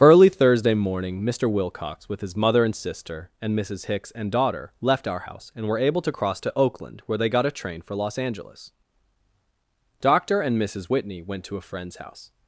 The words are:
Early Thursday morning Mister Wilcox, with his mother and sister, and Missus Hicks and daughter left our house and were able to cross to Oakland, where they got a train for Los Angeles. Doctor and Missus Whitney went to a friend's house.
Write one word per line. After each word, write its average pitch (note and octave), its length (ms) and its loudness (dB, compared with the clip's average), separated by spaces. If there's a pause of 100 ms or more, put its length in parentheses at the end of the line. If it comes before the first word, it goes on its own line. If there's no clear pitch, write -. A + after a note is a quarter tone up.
Early F3 280 10
Thursday A#2+ 440 4
morning F#2 500 -2
Mister A#2+ 240 -2
Wilcox, F2+ 600 -4
with G2+ 120 -8
his F2+ 140 -10
mother A2+ 300 2
and A2 100 -2
sister, E2 540 -10 (100)
and G#2+ 160 -2
Missus G2+ 300 -6
Hicks G2+ 240 -6
and G#2+ 220 -8
daughter A2 500 -2
left C3 260 0
our F2+ 220 -8
house - 300 -18
and A2 100 -6
were G#2+ 140 0
able D3+ 220 0
to D3+ 100 -4
cross G2 300 -4
to A#2+ 140 -4
Oakland, A#2 520 -2
where A2 100 -2
they A2+ 140 0
got B2 160 0
a C#3+ 40 0
train E2+ 300 -10
for G2+ 160 -8
Los G#2 220 -4
Angeles. A2+ 540 -10 (1300)
Doctor F3 400 2
and A#2+ 160 0
Missus G2+ 340 -4
Whitney G2 320 -4
went F#2+ 220 -8
to G2+ 140 -10
a F#2 40 -10
friend's F2+ 360 -12
house. - 340 -18 (160)